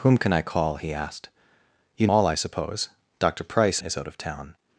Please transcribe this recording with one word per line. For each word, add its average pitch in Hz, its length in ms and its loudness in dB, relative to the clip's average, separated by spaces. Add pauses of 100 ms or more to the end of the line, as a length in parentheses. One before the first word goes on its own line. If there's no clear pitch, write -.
"Whom 131 160 6
can 98 160 2
I 80 80 4
call?" 78 360 -2
he 78 180 -8
asked. 73 340 -10 (720)
"You 107 100 4
all, 101 200 4
I 78 60 0
suppose. - 560 -6 (280)
Doctor 85 240 0
Price, 101 420 2
is 82 140 -6
out 71 80 -10
of 69 100 -14
town." 73 380 -10 (240)